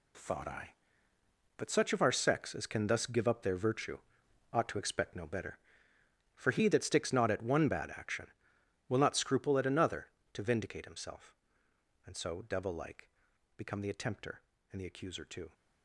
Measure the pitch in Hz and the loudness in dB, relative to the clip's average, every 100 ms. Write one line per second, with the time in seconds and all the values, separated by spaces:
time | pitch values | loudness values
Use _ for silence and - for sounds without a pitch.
0 | _ - - 82 - - - _ _ _ | _ -18 -6 -4 -4 -10 -12 _ _ _
1 | _ _ _ _ _ - - - 208 202 | _ _ _ _ _ -10 0 2 2 4
2 | 139 - - 92 - - - 113 104 117 | 4 4 2 2 -4 -8 -2 0 2 2
3 | - 117 113 113 98 92 110 110 - 71 | 2 2 2 0 0 2 0 0 -6 -10
4 | _ _ _ _ _ 120 - 104 - - | _ _ _ _ _ -2 0 -4 -4 -2
5 | - 90 80 95 85 - _ _ _ _ | -4 -6 -8 -6 -8 -12 _ _ _ _
6 | _ _ _ _ 131 123 214 143 - 151 | _ _ _ _ 0 4 6 4 6 2
7 | - 131 117 101 113 143 151 87 - - | 4 2 4 2 2 4 4 2 -4 -10
8 | - - - _ _ _ _ _ _ 127 | -8 -8 -10 _ _ _ _ _ _ 2
9 | 143 - - 135 147 135 131 143 131 78 | 4 2 0 0 2 2 2 2 2 0
10 | - _ _ - 107 117 98 80 - 82 | -10 _ _ -6 0 0 0 -10 -12 -12
11 | - - - _ _ _ _ _ _ _ | -12 -14 -20 _ _ _ _ _ _ _
12 | - 101 90 85 110 95 95 82 - - | -16 -8 -6 -6 -4 -4 -2 -4 -8 -12
13 | _ _ _ _ _ - 107 104 101 - | _ _ _ _ _ -16 -8 -4 -4 -4
14 | 127 98 - - _ _ _ 98 90 - | -6 -6 -10 -14 _ _ _ -10 -10 -10
15 | 95 85 76 - 80 _ _ _ | -10 -10 -12 -12 -12 _ _ _